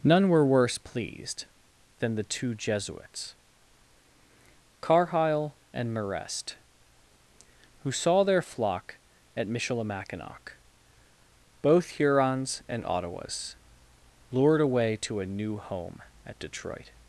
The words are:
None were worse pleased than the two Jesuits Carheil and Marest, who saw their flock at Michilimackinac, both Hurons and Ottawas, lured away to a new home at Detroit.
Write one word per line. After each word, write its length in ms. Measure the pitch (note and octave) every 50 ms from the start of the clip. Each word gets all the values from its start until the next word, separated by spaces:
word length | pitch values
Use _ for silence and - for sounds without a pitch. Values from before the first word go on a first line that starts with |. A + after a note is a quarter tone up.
| -
None 260 | C#3 E3 F#3 G3 F#3+
were 160 | E3+ D#3+ D3
worse 340 | C3+ C3+ C3 B2 A#2+ - -
pleased 640 | _ - - B2 G#2 - - - - - - - - _ _ _ _ _ _ _ _ _ _ _
than 160 | B2 A#2 A2+
the 80 | G#2+ G2+
two 320 | - - - C3 B2 A2+
Jesuits 800 | G#2 - A2+ G#2+ G#2 G2 - D#2 - - - - - - - - _ _ _ _ _ _ _ _ _ _ _ _ _ _ _ _ _ _ _ _ _ _ - _ _ _ _ _ _
Carheil 720 | - - E3 F3 F3+ E3 F3 E3 D#3+ D#3 D3+ D3+ D3+ D3 - _ _ _ -
and 200 | B2 B2 A#2 A2+
Marest, 640 | A2+ G#2 G2 F#2 D#2+ - - - - - - - - _ _ _ _ _ _ _ _ _ _ _ _ _ _ _ _ - _ _ _ - _ _ _ -
who 80 | C#3
saw 320 | B2+ - - E3+ F3 G3 G3
their 160 | G3 F#3+ F3
flock 540 | D3+ - - - A2+ G2+ F2+ F#2 - - - - _ _ _ _ _ _ _
at 120 | B2 A2+ G2
Michilimackinac, 1080 | A#2 A#2+ - - B2+ A#2 A2 G#2+ G2+ F#2+ - - - F2 A1+ - - - _ - - _ _ _ _ _ _ _ _ _ _ _ _ _ _ _ _ _ _ _ _ -
both 280 | - C#3+ D#3+ F3+ E3+ - - -
Hurons 640 | D3+ C#3+ C#3 C#3 C3 C3 C3 C3 C3 C3 - - -
and 160 | - - A#2 -
Ottawas, 680 | - F2 F2+ F2+ F2 - - - - - - - - - - _ - - _ - _ _ _ _ - _ _ _ _
lured 300 | B2 B2+ C3+ D3 D#3+ D#3
away 360 | D3+ C#3 B2 B2 A#2 A2+ A2 G#2+
to 180 | - - A#2 G#2
a 60 | F#2+
new 320 | F#2+ G2 G2+ G#2+ G#2+ G#2+ G#2
home 400 | - - G#2 F2+ E2+ F#2 - - - - _ - -
at 140 | - - _
Detroit. 520 | - D#2+ - - - - - - - - - - -